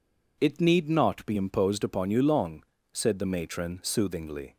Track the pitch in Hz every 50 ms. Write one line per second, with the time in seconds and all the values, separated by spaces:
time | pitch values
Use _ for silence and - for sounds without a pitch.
0 | _ _ _ _ _ _ _ _ 147 151 143 - 170 170 170 180 151 147 160 160
1 | 131 101 90 - - - 107 101 95 95 - 113 98 95 104 104 - 101 - 101
2 | 92 98 104 120 135 151 151 135 98 85 78 76 _ _ _ _ _ _ _ -
3 | - 120 101 92 98 95 92 87 82 - - - 87 85 90 92 - - - 120
4 | 104 92 87 82 80 78 73 73 69 64 _